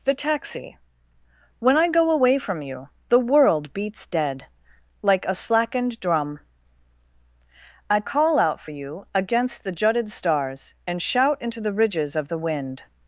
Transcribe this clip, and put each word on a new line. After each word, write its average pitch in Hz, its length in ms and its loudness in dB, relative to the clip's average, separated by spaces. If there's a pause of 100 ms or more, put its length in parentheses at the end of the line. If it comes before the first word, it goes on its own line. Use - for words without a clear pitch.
The 269 120 2
Taxi - 640 -6 (800)
When 262 180 4
I 330 100 2
go 330 220 2
away 269 300 2
from 170 240 -6
you 131 260 -10 (200)
The 240 100 4
world 233 520 4
beats 208 360 -8
dead 143 400 -2 (560)
Like 196 240 2
a 190 80 -2
slackened 233 640 0
drum. 147 400 -2 (1500)
I 208 120 2
call 302 400 2
out 165 200 2
for - 120 -12
you 147 440 -8
against 233 520 0
the 190 80 -4
jutted 220 360 0
stars 143 640 -2 (140)
And 175 160 -4
shout 269 400 0
into 233 160 -6
the 208 140 -2
ridges 180 420 0
of 151 140 -2
the 165 100 -4
wind. 147 460 -4 (220)